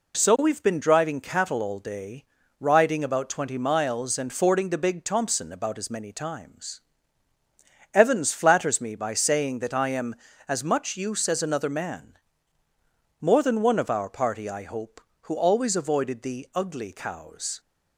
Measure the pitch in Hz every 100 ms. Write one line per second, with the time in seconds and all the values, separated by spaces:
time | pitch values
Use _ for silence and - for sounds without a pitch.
0 | _ - - 240 311 285 202 170 156 160
1 | 160 143 - 175 185 127 104 101 107 101
2 | 98 131 _ _ _ _ 139 156 160 156
3 | 139 131 135 - 135 131 131 160 143 120
4 | 127 - 127 - 180 185 190 170 180 175
5 | - 208 233 - 80 90 110 107 98 113
6 | 107 - 156 147 82 - - - _ _
7 | _ _ _ _ _ _ _ _ _ 190
8 | 233 233 139 - 160 180 160 123 117 107
9 | 110 110 - 151 143 123 120 131 135 131
10 | 120 117 - - - 135 147 262 - -
11 | 202 208 - 165 156 147 143 143 175 95
12 | 73 _ _ _ _ _ _ _ _ _
13 | _ _ 151 254 285 226 226 214 123 110
14 | 98 - 123 107 104 101 95 113 110 -
15 | _ _ - 156 170 220 254 185 147 147
16 | 131 120 131 123 - 180 190 143 104 -
17 | 110 85 78 - - - _ _ _